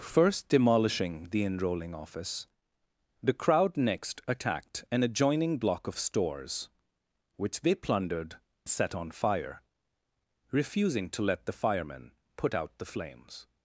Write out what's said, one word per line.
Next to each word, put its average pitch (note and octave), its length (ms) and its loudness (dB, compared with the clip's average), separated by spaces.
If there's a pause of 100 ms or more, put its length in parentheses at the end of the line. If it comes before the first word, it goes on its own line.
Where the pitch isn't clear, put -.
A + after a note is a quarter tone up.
First - 480 2
demolishing A2 800 4
the G#2 140 0
enrolling F2+ 500 -2
office, - 520 -8 (760)
the B2 100 2
crowd F3 440 4
next A#2 500 0
attacked - 640 -4
an B2 120 2
adjoining C#3+ 540 2
block G2+ 300 0
of F#2+ 100 -6
stores, C#2+ 720 -4 (680)
which G2+ 240 -4
they F3+ 140 4
plundered E2+ 600 -2 (320)
set - 280 0
on E2+ 160 -8
fire, F2+ 500 -2 (880)
refusing C#3+ 600 0
to - 120 -4
let G2 240 0
the - 60 -4
firemen D2+ 600 -4 (240)
put - 180 -2
out D#2+ 240 -4
the - 80 -10
flames. C#2 600 -12 (180)